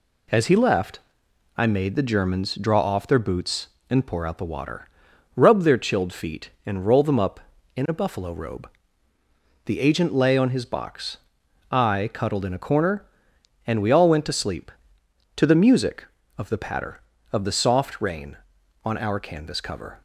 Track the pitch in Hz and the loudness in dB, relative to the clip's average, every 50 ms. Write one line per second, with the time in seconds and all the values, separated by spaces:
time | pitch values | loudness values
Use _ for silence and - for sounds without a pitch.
0 | _ _ _ _ _ _ - 113 110 - 175 214 247 233 117 87 92 - - - | _ _ _ _ _ _ 0 0 4 4 4 4 4 2 2 0 -2 -6 -12 -20
1 | _ _ _ _ _ _ _ _ _ _ _ - 117 113 104 95 92 101 98 143 | _ _ _ _ _ _ _ _ _ _ _ -2 0 0 2 0 0 -2 -2 -2
2 | 143 120 110 101 92 92 92 95 95 92 - - 101 110 107 104 71 98 98 101 | -2 0 0 2 2 0 0 -2 -4 -6 -6 -4 0 2 2 2 2 2 -2 -4
3 | - - 139 127 104 104 92 90 90 - - - - _ _ _ _ _ 131 131 | 0 2 0 2 2 0 -2 -2 -2 -6 -8 -10 -10 _ _ _ _ _ 0 0
4 | 131 - 87 85 85 80 82 - 90 82 78 69 67 64 58 - - _ _ _ | 0 -2 -6 -6 -4 -6 -6 -8 -8 -8 -8 -8 -8 -10 -12 -14 -16 _ _ _
5 | _ _ _ _ _ _ _ 123 131 208 233 202 170 160 131 - - - - 101 | _ _ _ _ _ _ _ 6 8 8 8 8 6 4 4 4 2 -2 -2 -2
6 | 92 90 - - - 85 76 - - - _ _ _ 101 98 95 90 104 120 139 | -2 -4 -6 -8 -8 -8 -8 -10 -14 -20 _ _ _ -6 -6 -4 2 4 4 4
7 | 147 156 143 117 98 90 - - - - _ _ _ _ _ 127 131 - 160 - | 4 4 2 2 2 0 -2 -8 -20 -20 _ _ _ _ _ -6 -4 -4 -4 -4
8 | 202 185 - - 90 87 85 80 82 62 64 60 - - _ _ _ _ _ _ | -6 -6 -6 -8 -8 -8 -8 -10 -10 -10 -12 -14 -14 -18 _ _ _ _ _ _
9 | _ _ _ _ _ _ _ _ _ _ _ _ _ - 104 80 127 147 156 - | _ _ _ _ _ _ _ _ _ _ _ _ _ -6 -4 0 2 2 2 2
10 | 175 151 110 135 127 131 135 135 131 127 127 131 120 - - - 113 - _ - | 0 0 2 2 2 4 4 2 2 0 -2 -4 -4 -6 -8 -8 -8 -10 _ -14
11 | - - - _ _ _ _ _ _ _ _ _ _ _ 135 127 120 110 98 98 | -14 -14 -14 _ _ _ _ _ _ _ _ _ _ _ 0 2 2 2 0 0
12 | 101 113 - - 120 107 107 101 92 92 90 90 - - 143 147 160 185 202 202 | -2 -6 -4 -4 -4 -4 -2 -4 -4 -6 -8 -8 -4 0 0 2 2 0 -2 -4
13 | - _ _ _ _ _ _ _ _ _ _ _ _ - 113 110 101 107 131 165 | -8 _ _ _ _ _ _ _ _ _ _ _ _ -4 -2 0 2 4 6 6
14 | 180 170 160 151 147 - - - - 104 90 69 - - - _ _ _ _ _ | 6 6 4 2 0 -4 -6 -4 -4 -4 -6 -6 -10 -16 -20 _ _ _ _ _
15 | _ _ _ _ _ _ _ - 160 143 160 160 190 247 262 143 101 - - - | _ _ _ _ _ _ _ 0 4 4 6 6 6 6 6 4 2 -2 -6 -8
16 | - _ _ _ _ _ _ - 104 - 110 95 - - - - - - - - | -20 _ _ _ _ _ _ -12 -6 -6 -6 -6 -6 -8 -6 -6 -6 -8 -12 -16
17 | _ _ _ _ _ _ - 107 98 101 95 - - 127 120 131 143 - - - | _ _ _ _ _ _ -6 -4 -4 -2 -2 0 2 2 2 2 0 -2 -6 -6
18 | 110 98 85 78 71 71 - - _ _ _ _ _ _ _ _ _ 110 110 - | -6 -6 -6 -8 -12 -14 -16 -20 _ _ _ _ _ _ _ _ _ -6 -4 -4
19 | 107 107 101 101 - - 82 76 78 80 78 - - - 78 58 53 - - - | -4 -4 -4 -6 -6 -10 -12 -12 -12 -8 -10 -8 -8 -8 -12 -10 -12 -16 -16 -16